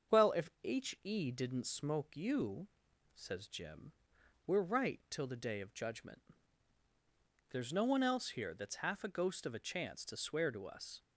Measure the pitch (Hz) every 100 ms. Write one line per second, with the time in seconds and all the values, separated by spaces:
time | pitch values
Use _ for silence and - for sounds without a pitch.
0 | _ 220 214 - 156 _ 196 262 - -
1 | 190 214 139 123 127 127 110 - 143 151
2 | 143 143 202 285 113 101 196 _ _ _
3 | _ - - 90 101 - 80 76 - _
4 | _ _ - _ - 196 175 247 226 -
5 | _ - 135 123 117 104 98 - 113 110
6 | - - - - _ _ _ _ _ _
7 | _ _ _ _ _ 131 123 175 240 269
8 | 254 254 - - 95 87 101 - 160 202
9 | 208 175 185 - 151 113 - 185 123 65
10 | - 110 - 151 165 107 92 - - -
11 | _